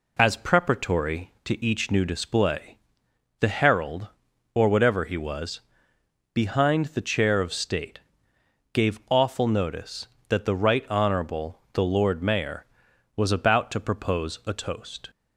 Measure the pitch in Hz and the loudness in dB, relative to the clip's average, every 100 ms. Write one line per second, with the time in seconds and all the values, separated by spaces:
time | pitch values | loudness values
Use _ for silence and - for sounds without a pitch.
0 | _ - 113 - - 175 - 123 - 87 | _ 2 2 2 2 2 2 -4 0 -2
1 | 76 82 87 _ - 113 113 110 - 98 | 0 -6 -10 _ -8 -4 -2 -2 0 0
2 | 87 85 - 113 95 73 - - _ _ | 0 -4 -2 2 2 0 -10 -20 _ _
3 | _ _ _ _ 110 - 143 101 76 87 | _ _ _ _ -2 4 4 4 -2 -8
4 | 107 _ _ _ _ 117 110 104 120 98 | -12 _ _ _ _ 0 4 4 4 2
5 | 82 87 76 73 85 - _ _ _ _ | -4 -6 -6 -6 -8 -10 _ _ _ _
6 | _ _ _ - 104 135 143 156 151 - | _ _ _ -4 -2 2 2 2 -2 -6
7 | - - 107 104 90 - - 92 73 - | -4 0 2 2 -2 -6 -6 -6 -6 -18
8 | _ _ _ _ _ _ _ - 110 104 | _ _ _ _ _ _ _ 0 0 -2
9 | _ 131 131 - 120 107 85 - - - | _ 2 2 0 0 2 0 -6 -14 -16
10 | - _ _ 104 107 95 110 123 - 104 | -16 _ _ -2 0 0 2 0 -2 0
11 | 104 95 80 80 80 - _ - 92 98 | 2 0 -2 -6 -8 -12 _ -2 2 2
12 | 101 85 95 107 71 80 _ _ _ _ | 2 0 -2 -2 -4 -12 _ _ _ _
13 | _ - 101 98 110 113 - 107 - 104 | _ -4 0 2 4 2 0 -6 -4 -6
14 | - 90 80 - - 101 - 82 - - | -2 -2 -4 -8 -8 -8 -8 -10 -12 -18
15 | - _ _ | -18 _ _